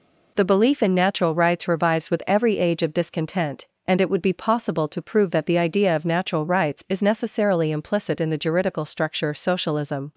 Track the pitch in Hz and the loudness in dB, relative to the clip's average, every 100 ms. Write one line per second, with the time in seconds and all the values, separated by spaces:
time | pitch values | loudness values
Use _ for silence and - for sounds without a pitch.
0 | _ _ _ - 185 196 240 285 202 180 | _ _ _ -2 2 4 4 4 2 4
1 | 185 - 170 160 170 175 - 165 170 160 | 2 2 0 2 2 2 -2 0 2 0
2 | - 165 - 208 233 202 175 170 165 165 | -2 -4 0 2 2 2 0 0 0 -2
3 | 165 - 160 190 156 131 - _ - 185 | -4 -4 -4 -2 -4 -6 -16 _ -2 0
4 | 180 190 190 180 - 226 - 165 151 - | 2 2 0 -2 -2 0 0 -2 -2 -4
5 | - 220 196 160 151 170 170 196 196 156 | -2 0 2 0 2 0 2 2 2 2
6 | 165 170 - 165 156 185 156 - - 190 | 0 -2 0 -2 0 0 0 -4 -6 0
7 | 202 220 226 - 208 175 156 151 - 208 | 0 0 -4 0 2 2 2 -2 -2 -4
8 | - 156 160 156 165 170 190 - 151 - | -2 -2 -2 0 0 0 0 -4 -6 -4
9 | 156 - 151 147 - 180 - 151 147 143 | -4 -2 -4 -2 -2 -2 0 -2 -2 -6
10 | 143 | -6